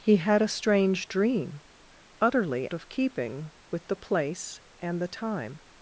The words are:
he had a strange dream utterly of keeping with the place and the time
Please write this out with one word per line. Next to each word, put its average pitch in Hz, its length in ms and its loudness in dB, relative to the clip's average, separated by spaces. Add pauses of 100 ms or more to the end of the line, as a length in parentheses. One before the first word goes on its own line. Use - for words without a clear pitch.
he 214 120 8
had 208 260 4
a 214 60 2
strange 196 600 2
dream 185 540 -2 (580)
utterly 175 540 0
of - 160 -10
keeping 151 640 -4 (220)
with 170 160 -8
the 196 80 -2
place - 640 -4 (180)
and 175 240 -4
the 175 60 -4
time 160 500 -6 (220)